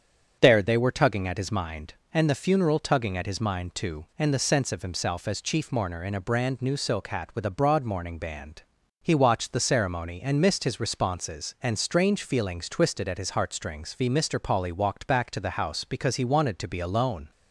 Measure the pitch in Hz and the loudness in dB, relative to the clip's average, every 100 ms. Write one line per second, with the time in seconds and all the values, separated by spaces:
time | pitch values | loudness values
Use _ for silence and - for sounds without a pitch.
0 | _ _ _ _ 143 110 95 117 127 - | _ _ _ _ 8 8 6 2 2 4
1 | 135 104 92 90 92 101 82 78 78 - | 2 2 -4 -4 -2 -4 -4 -8 -12 -18
2 | _ 165 156 135 - 190 170 151 - 143 | _ 0 2 0 2 2 4 0 2 0
3 | 110 92 87 92 110 92 90 - 98 80 | 2 -4 -4 -2 -2 -2 -6 -6 -6 -6
4 | - - 151 135 - 147 - 95 92 87 | -12 -2 0 0 2 2 0 -4 -6 -4
5 | 104 87 - 101 - 160 - 123 92 85 | -4 -2 -4 -4 -2 -2 -2 -2 -2 -4
6 | 92 101 90 120 127 131 127 139 - 107 | -4 -4 0 0 0 -2 -2 -2 -2 -2
7 | - 98 82 - 98 90 143 156 120 95 | -2 -8 -6 -4 -4 2 2 2 0 -4
8 | 87 82 85 73 71 - _ _ _ _ | -4 -6 -8 -8 -12 -18 _ _ _ _
9 | - 156 131 113 - 127 - 131 95 87 | 0 6 6 4 0 -2 2 2 0 -4
10 | 85 87 131 143 190 - 131 - 113 - | -8 -8 -2 4 4 2 -4 -4 -6 0
11 | 101 90 - 80 - - 127 107 - 175 | -2 -2 -8 -10 -12 -6 -4 -2 0 2
12 | 190 208 - 131 101 85 - - 165 - | 2 0 0 -2 0 -6 -8 0 0 2
13 | 95 92 92 - 95 - 92 76 78 - | -4 -4 -4 -2 -2 -4 -8 -8 -12 -2
14 | 123 139 - - - 104 90 85 101 - | 0 0 0 -4 0 0 0 0 -2 -2
15 | - 127 117 - 95 - 87 - - 131 | 0 0 0 -6 -6 -4 -4 -6 -8 -4
16 | 135 120 120 147 143 92 92 90 87 104 | -2 -2 0 2 0 -4 -6 -6 -2 0
17 | 127 87 73 _ _ | -2 -4 -12 _ _